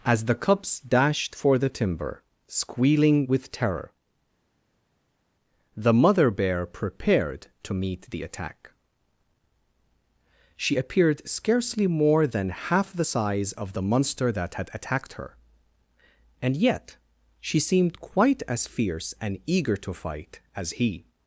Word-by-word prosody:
As 115 -3 +2
the 120 0 +2
cubs 200 - +1
dashed 135 +3 +2
for 135 -2 +3
the 135 +1 +1
timber, 100 -10 -4 0.2
squealing 145 +2 +3
with 130 +1 -1
terror, - - -4 1.8
the 115 +2 +3
mother 150 - +6
bear 90 -5 -1
prepared 85 - -1 0.2
to - - -7
meet 95 -1 -5
the - - -7
attack. - - -11 1.9
She - - 0
appeared 155 +3 +1
scarcely 230 -2 +1
more 155 -2 +4
than 100 -7 -3
half 190 - -1
the 170 -2 -1
size 105 -9 -1
of 95 -2 -9
the 95 - -5
monster 125 +4 +1
that 90 -6 -5
had - - -7
attacked - - -5
her, - - -13 1.0
and 130 +2 0
yet 250 +8 0 0.4
she 160 - 0
seemed 175 +2 +2
quite 245 +8 +2
as 120 -1 -2
fierce 90 -9 -3
and 100 -4 -5
eager 155 - +1
to 95 -1 -9
fight 80 -4 -10 0.2
as 90 -4 -5
he. 110 - -3
130 Hz, 130 wpm, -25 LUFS, 100-155 Hz, 1.9 s, mother